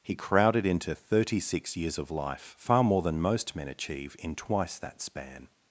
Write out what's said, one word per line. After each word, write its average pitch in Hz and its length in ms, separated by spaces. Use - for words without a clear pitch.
He 98 140
crowded 104 500
into 87 300
thirty 107 440
six - 380
years 82 200
of 71 120
life 71 480
far 123 260
more 98 180
than 80 200
most 104 340
men 73 120
achieve 71 520
in 80 160
twice - 440
that - 220
span. 65 460